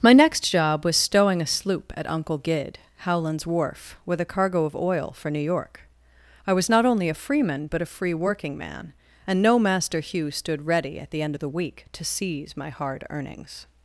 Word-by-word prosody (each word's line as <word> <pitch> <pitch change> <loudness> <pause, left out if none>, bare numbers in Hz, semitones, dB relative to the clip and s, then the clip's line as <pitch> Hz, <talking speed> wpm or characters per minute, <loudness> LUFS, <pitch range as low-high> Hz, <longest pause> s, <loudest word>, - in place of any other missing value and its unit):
My 235 +1 +11
next 305 +4 +8
job 155 -4 +2
was 170 -2 +4
stowing 200 -3 +5
a - - -2
sloop 185 +4 -1
at 155 -2 -7
Uncle 160 -1 -3
Gid. 155 -1 -3 0.2
Howland's 160 -3 -2
wharf 170 -1 -3
with 175 0 -3
a 175 - -1
cargo 190 -3 +1
of 150 - -5
oil 175 -2 -2
for 155 - -7
New 150 0 -3
York. 165 +3 -3 0.7
I 190 - +4
was 185 +2 +2
not 230 +2 +6
only 215 -8 +2
a 160 - 0
freeman 155 - -1
but 165 0 -2
a - - -2
free 180 +1 -4
working 175 -3 -3
man, - - -12 0.3
and 190 0 +1
no 230 +3 +7
master 190 -6 +2
Hugh 155 0 -4
stood 150 +1 -5
ready 165 -4 0
at - - -15
the 155 -2 -5
end 150 -1 -3
of 145 - -8
the 150 - -5
week 165 +1 -6
to 165 - -10
seize 155 -4 -4
my 140 - -8
hard 135 -2 -7
earnings. 135 - -11
165 Hz, 210 wpm, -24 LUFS, 150-185 Hz, 0.7 s, My